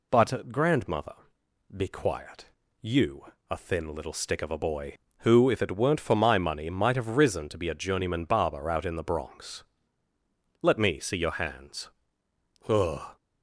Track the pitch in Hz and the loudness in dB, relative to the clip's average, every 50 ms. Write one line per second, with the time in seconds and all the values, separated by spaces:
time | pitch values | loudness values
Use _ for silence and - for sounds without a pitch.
0 | _ _ - 120 107 - 131 113 95 123 110 135 156 170 170 127 - - 82 73 | _ _ 4 4 4 4 2 -8 -8 -6 -2 0 2 2 2 2 0 -2 -6 -6
1 | - - - - - _ _ _ _ _ _ _ _ _ - 95 95 92 - - | -6 -10 -16 -18 -20 _ _ _ _ _ _ _ _ _ -6 -6 -6 -6 -6 -4
2 | - 98 69 62 67 - - - - _ _ _ _ _ _ _ - 110 120 139 | -2 -2 -2 -2 -10 -16 -20 -20 -20 _ _ _ _ _ _ _ -8 0 2 2
3 | 104 73 69 67 - - _ _ _ _ 85 - - - 95 85 80 78 76 78 | 2 2 0 -12 -18 -20 _ _ _ _ -8 -8 -4 -4 -2 -2 -2 -6 -10 -10
4 | 76 80 - - - - 87 - 90 80 82 78 - 82 78 71 71 71 - _ | -10 -8 -8 -8 -4 -4 -4 -4 -2 -6 -4 -2 -2 -2 -2 -4 -6 -10 -12 _
5 | _ _ _ _ - 117 117 120 123 131 110 - 104 - 92 95 120 139 156 147 | _ _ _ _ 4 8 8 8 8 6 4 0 -2 -4 0 0 2 2 0 -2
6 | - - 117 107 107 120 113 98 87 82 76 73 78 82 90 95 101 120 127 127 | 0 0 2 4 6 4 4 4 2 0 -4 -4 -6 -8 -4 0 0 0 0 -2
7 | 113 113 110 135 151 123 90 82 76 73 - 82 85 82 78 76 - 92 95 92 | -4 -2 2 4 4 4 2 -2 -8 -10 -10 -6 -6 -6 -6 -4 -4 -2 -2 0
8 | 95 90 87 85 82 - 113 110 92 80 76 71 71 80 82 80 78 90 82 80 | 0 -2 -2 -4 0 0 2 2 2 0 -2 -4 -4 -2 -2 -2 -2 -4 -6 -6
9 | 78 - 85 80 65 - - - - - - - - _ _ _ _ _ _ _ | -4 -2 -4 -4 -4 -8 -16 -18 -18 -16 -16 -18 -18 _ _ _ _ _ _ _
10 | _ _ _ _ _ _ _ _ _ _ _ _ - 175 - - 107 98 76 67 | _ _ _ _ _ _ _ _ _ _ _ _ 0 2 2 4 2 2 2 -2
11 | - - 110 87 82 80 - - 90 76 67 65 67 67 - - - - _ _ | -6 -6 -4 -2 -2 -2 -2 -2 -6 -6 -6 -12 -18 -16 -14 -14 -16 -16 _ _
12 | _ _ _ _ _ _ _ _ _ _ _ _ _ - 113 107 92 82 71 67 | _ _ _ _ _ _ _ _ _ _ _ _ _ 0 2 2 2 0 -2 -6
13 | - - - _ _ _ _ _ | -10 -14 -16 _ _ _ _ _